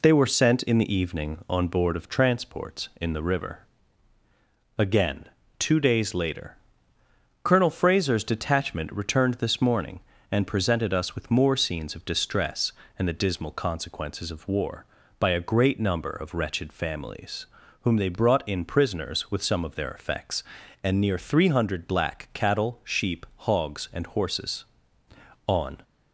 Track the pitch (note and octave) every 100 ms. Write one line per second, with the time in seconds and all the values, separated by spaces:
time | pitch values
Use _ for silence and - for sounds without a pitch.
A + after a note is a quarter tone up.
0 | D#3+ D#3 C3 - B2 B2 - A#2 G#2+ G2
1 | F2+ E2 D2+ D#2 - F2+ F2+ F2+ F2 E2+
2 | - - B2+ A#2+ - - - - - -
3 | E2+ D#2 E2 F#2 - - _ _ _ _
4 | _ _ _ _ _ _ _ - G2+ G#2
5 | E2+ C#2 - _ _ _ - D#3 C#3 A2+
6 | G#2+ F2+ E2 - - - _ _ _ _
7 | _ _ _ _ - F#3 F3 - F3+ G3
8 | D3 A2+ - A2 - C#3 - E2+ D#2+ G2+
9 | G2+ C3+ B2+ A#2+ A#2 - B2 A2+ D2+ F2+
10 | _ _ _ G2+ F#2+ G2+ A#2 A#2 G#2+ F#2
11 | F2+ - - A#2+ C3+ C3 - E2+ D#2 -
12 | - E2 - G2+ E2+ - - - - -
13 | F#2 E2 G2 E2+ D#2 - F2+ E2 - -
14 | D2+ - E2 D#2+ - G2 D#2+ - - _
15 | _ _ G2 F2 - A2+ C3+ - G#2+ E2+
16 | C#2+ - D#2 E2+ D2 - D#2+ - E2 D#2
17 | A#1+ - - - - - - _ B2 A2
18 | F#2+ F2+ A#2 C3+ - F#2+ E2 C#3+ C3+ F2+
19 | C2 C#2+ - G2 - F#2 D#2+ - C#2 -
20 | - - - - - - - - F#2+ G2
21 | G2+ F#2 - D3 F#3 C3+ G#2+ F#2 - F#2
22 | D#2 - - - G#2 G#2 A2+ A#2 - -
23 | G2 E2 - - - G2 D2+ D2 - E2+
24 | D#2+ G#2+ F#2 - - - - _ _ _
25 | _ - - - - F2+ C2+ C#2 - _
26 | _